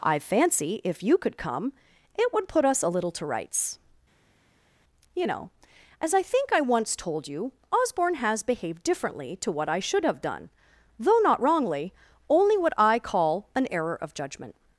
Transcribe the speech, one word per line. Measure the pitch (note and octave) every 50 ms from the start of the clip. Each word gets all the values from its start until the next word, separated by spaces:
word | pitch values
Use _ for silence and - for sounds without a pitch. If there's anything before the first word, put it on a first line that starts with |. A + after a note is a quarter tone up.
"I | - - D#3 D3
fancy | - - F#3 A3 D#4+ F4 - - D3+ D3+ G#3+ - -
if | F#3+ E3 - F3
you | G#3+ E4
could | G4 - - -
come | - - D#3+ B2 C#3 G3 C#4 - _ _ _ _ _ _ _ _
it | - A#4 B4 -
would | - F#4+
put | - - E4 C#4+
us | C4+ C4+ - -
a |
little | E3+ F3 F3+ E3+ F3 E3+
to | - E3+
rights. | D3 A#2+ A2 D#2 - - - - - - _ _ _ _ _ _ _ _ _ _ _ _ _ _ _ _ _ _ _ _ _ _ _ _ _ _ _ _
You | F4+ F4+
know, | A3 - - - F3+ _ _ - _ _ - - _ - _
as | D#4 D#4+
I | F4+ F#4+
think | F4+ - - C5 C#5 -
I | G#4+ E4+
once | D4 B3 A#3+ A3+ A3 - -
told | - - F3 D3+ D#3 C#3+
you, | C#3+ C#3+ D3+ G#3+ C4+ _ _ _ _
Osborne | F#4 A#4 B4+ A#4 - F#4+ F4 F4 F4+
has | C4+ A#3+ G#3+ A3 G#3+
behaved | - - B3 - - E3 E3 E3+
differently | _ A3+ - - - G#3 - C#3+ C#3 A#2+ -
to | - - A3
what | E3 D3 D3+ D#3+
I | D#3 F#3
should | F#3+ - - G4+ E4
have | C#4+ - -
done, | - D3+ G2+ C2+ D#2+ - _ _ _ _ _ _ _ _ _ -
though | A3 F4+ A4+ A#4
not | G#4+ D#4+ B3 -
wrongly, | A3+ C#4+ E4 D#4+ B3+ F#3 D3+ C#3+ D3+ G3 _ _ - _ _ _ _ -
only | C#4 E4+ G4+ G4+ G#4+
what | G4+ E4+ D#4+ -
I | - G#3+ G#3+ A3+ A#3+
call | - - - F#3+ E3 D#3 D#3+ G3+ G#3 _ _
an | C4 C4 A3+
error | - E3+ D#3+ E3 E3 -
of | - D#3 _
judgment. | - C#3+ C#3 - - C#3+ A2 - _ _ _ _